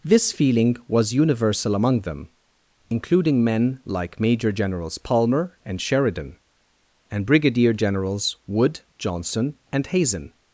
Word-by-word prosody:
This 225 +6 +6
feeling 120 - +2
was 115 0 +1
universal 115 -8 +2
among 120 +3 +2
them, 80 -7 -10 0.6
including 145 +2 +2
men 115 +3 +1
like 90 -3 -6
Major 115 0 +1
Generals 95 -5 -4
Palmer 130 +9 0
and 95 -3 -8
Sheridan 90 - -1 0.7
and 100 -1 -4
Brigadier 125 -4 +4
Generals 100 -2 -1
Wood, 115 +10 +1 0.2
Johnson, 110 - -4
and 135 0 -1
Hazen. 130 - 0
115 Hz, 120 wpm, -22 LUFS, 100-135 Hz, 0.7 s, This